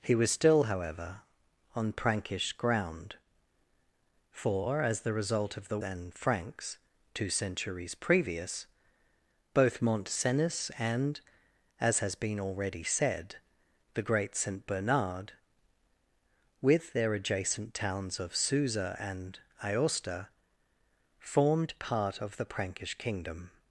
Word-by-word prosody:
He 125 - +4
was 115 -1 +4
still, 155 +3 +8
however, 90 - -5 0.5
on 110 -2 -1
Prankish 105 -5 0
ground, 100 -9 -1 1.2
for, 120 +10 0
as 115 -7 +1
the 115 - -1
result 105 -1 -1
of 105 -2 -10
the 105 - -2
and 90 -3 -7
Franks - - -2 0.3
two - - -3
centuries 90 -2 -2
previous!}, 125 - +1 0.9
both 130 -3 +5
Mont 110 -4 +1
Cenis 155 +7 +1
and 125 +6 0 0.6
(as 115 -1 +5
has 100 -3 -2
been 105 -2 -3
already 95 -3 -4
said) - - +1 0.6
the - - -1
Great - - +1
Saint 95 -1 -1
Bernard 100 -2 0 1.3
with 165 +5 +5
their 110 -2 +2
adjacent 100 +3 -1
towns 95 -2 -3
of 90 -1 -4
Susa 115 -10 +2
and. 95 -1 -8 0.2
Aosta - - 0 0.9
formed 155 +3 +3
part 100 -5 -2
of 105 -1 -7
the - - -3
Prankish 95 -3 -6
kingdom. 90 -5 -6
105 Hz, 115 wpm, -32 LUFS, 95-120 Hz, 1.3 s, still